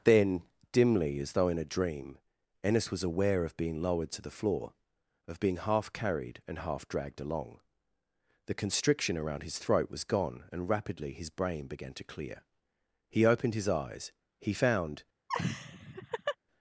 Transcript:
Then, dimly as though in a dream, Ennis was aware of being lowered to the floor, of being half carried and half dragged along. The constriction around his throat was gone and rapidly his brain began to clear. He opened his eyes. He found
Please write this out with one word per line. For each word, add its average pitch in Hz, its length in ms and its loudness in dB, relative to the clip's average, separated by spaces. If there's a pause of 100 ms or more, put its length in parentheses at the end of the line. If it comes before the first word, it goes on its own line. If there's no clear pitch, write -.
Then, 98 400 8 (280)
dimly 98 480 4
as 71 140 -6
though 92 140 4
in 85 120 0
a 78 60 -4
dream, 71 520 -4 (460)
Ennis 110 280 2
was 90 120 -4
aware 92 400 2
of 78 140 -6
being 82 240 -2
lowered 85 300 0
to - 100 -10
the - 100 -10
floor, 82 420 -2 (540)
of 85 120 -10
being 92 180 2
half 104 360 0
carried 76 540 -4
and 82 120 -8
half 78 280 -6
dragged 71 340 -6
along. 71 380 -6 (880)
The 98 80 -2
constriction 104 600 0
around 76 260 -4
his - 160 -8
throat 92 300 4
was - 140 -8
gone 78 480 -2
and 90 180 -4
rapidly 82 440 -2
his 80 160 -10
brain 82 380 -4
began 67 280 -10
to - 80 -12
clear. 65 400 -10 (680)
He 110 160 4
opened 117 300 4
his 101 140 -2
eyes. 69 420 -2 (280)
He 104 140 -2
found 98 520 0 (1600)